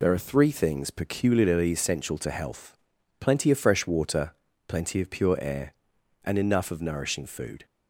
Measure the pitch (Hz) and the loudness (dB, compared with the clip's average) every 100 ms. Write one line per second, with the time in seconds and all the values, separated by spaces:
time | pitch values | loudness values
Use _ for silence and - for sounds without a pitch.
0 | 85 90 - 135 151 - 80 71 69 - | 4 2 2 4 4 4 0 0 -6 -6
1 | 85 - 123 120 98 87 85 82 - 82 | -8 0 2 4 4 4 2 0 -2 -2
2 | - 76 73 67 73 - - _ _ _ | -4 -6 -4 -6 -8 -10 -18 _ _ _
3 | _ _ - 139 151 139 110 95 - 82 | _ _ 0 2 2 4 4 2 0 -2
4 | 76 80 73 _ _ _ - 82 82 98 | 0 -2 -4 _ _ _ -6 -6 -4 -4
5 | 90 - 95 90 71 69 69 _ _ _ | -6 0 0 2 -2 -6 -8 _ _ _
6 | _ _ - 101 101 98 - 82 82 73 | _ _ -2 0 2 0 0 -6 -6 -6
7 | 69 - 65 - 58 50 - _ | -6 -8 -10 -12 -12 -12 -20 _